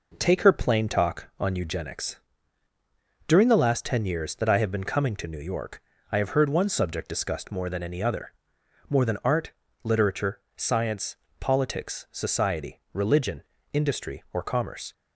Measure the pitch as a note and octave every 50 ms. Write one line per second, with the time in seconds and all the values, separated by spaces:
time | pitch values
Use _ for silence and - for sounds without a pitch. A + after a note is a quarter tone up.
0 | _ _ - - - - - - - G3+ - - - - A2+ A2 A2 G#2+ - G2
1 | F2 E2+ E2 - - - _ _ - G2 F#2+ F2+ F2 D#2+ - F2 D#2 C#2 - -
2 | - - - _ _ _ _ _ _ _ _ _ _ _ _ _ _ _ _ _
3 | _ _ _ _ - - D3+ F#3 A3+ B3+ A#3+ F3+ C3 A#2 A#2 - - - C3 A#2
4 | G#2+ F#2+ F2 D#2+ D#2 D#2 - _ A2 A2 G2+ G2+ A2+ F#2+ F#2+ G2 F#2+ - - -
5 | C#3 B2+ G#2 - - D#2+ D#2+ D2 D2 F2 F#2 D2+ - - - - _ _ _ _
6 | _ _ - G#2 G#2 F#2+ - D3+ D3+ C#3 C#3+ E3+ G3+ G3+ - - G2+ E2 D#2+ E2
7 | - - E2+ - - - E2 - - - G#2 F#2 F2+ F2+ F2 F2 F2 E2+ F2+ F2
8 | G2 A#2+ G#2+ - - - _ _ _ _ _ _ _ _ _ _ _ _ C#3+ C3+
9 | B2+ A2+ G#2+ - - B2 D3 E3 D#3 - _ _ _ _ _ _ _ A2 A2 G#2+
10 | G#2+ G2+ - - - G2 G2+ _ _ _ _ - - - B2+ A2+ A#2 A2+ G#2+ G2
11 | - - - _ _ _ _ _ - - C3 C#3 C3+ - - - - - - -
12 | - _ - - - G#2 - - G#2+ G2 F2+ D#2+ C#2+ C2 - _ _ _ _ F#2+
13 | G2+ G#2+ C#3 D#3 B2+ G2 E2 - - _ _ _ _ _ - D3 D3+ C#3+ B2 -
14 | - D#2 C#2 C#2 _ _ - F2+ - - - B2 A2+ - - - - - _ _
15 | _ _ _